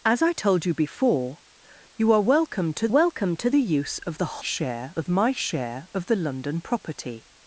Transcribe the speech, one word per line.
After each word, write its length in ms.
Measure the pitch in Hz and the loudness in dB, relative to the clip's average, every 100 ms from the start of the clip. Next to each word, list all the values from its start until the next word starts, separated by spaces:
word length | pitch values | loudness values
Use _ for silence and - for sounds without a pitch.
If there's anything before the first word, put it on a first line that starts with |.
As 200 | 226 240 | 2 2
I 100 | 330 | 2
told 320 | 339 208 185 | 2 2 2
you 80 | 180 | 2
before, 680 | 165 151 - 262 147 127 156 _ _ - - - | 0 -2 2 2 2 -2 -8 _ _ -20 -20 -20
you 160 | - 220 | 0 4
are 100 | 220 | 4
welcome 520 | 202 294 320 - 170 | 6 4 2 0 -2
to 140 | - 220 | 0 2
welcome 480 | 254 349 - 190 165 | 4 2 2 -2 0
to 140 | 240 | 2
the 120 | 285 | 2
use 380 | 233 147 143 - - | 2 0 0 -6 -8
of 140 | 156 | -4
the 240 | 151 - | -4 -4
share 560 | - - 139 117 131 170 | -8 -4 -4 -4 -6 -6
of 100 | 160 | -2
my 240 | 180 233 | 0 0
share 560 | 262 - 147 120 123 165 | 0 -4 -4 -4 -8 -6
of 120 | 190 175 | -8 -2
the 100 | 214 | -2
London 440 | 160 131 135 165 | -2 -4 -4 -4
property. 680 | - 233 - - 127 113 - _ | -4 -4 -4 -8 -10 -10 -14 _